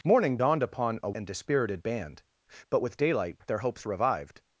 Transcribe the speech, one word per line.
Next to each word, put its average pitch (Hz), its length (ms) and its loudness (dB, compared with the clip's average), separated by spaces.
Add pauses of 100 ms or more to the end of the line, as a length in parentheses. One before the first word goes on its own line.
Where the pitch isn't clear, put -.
Morning 165 360 4
dawned 139 260 2
upon 117 400 -2
a 104 120 -2
and 107 100 -6
dispirited 101 560 -2
band, 98 400 -6 (480)
but 135 120 2
with 120 160 -4
daylight 113 500 0
their 110 100 0
hopes 113 300 -4
revived. 98 560 -2 (160)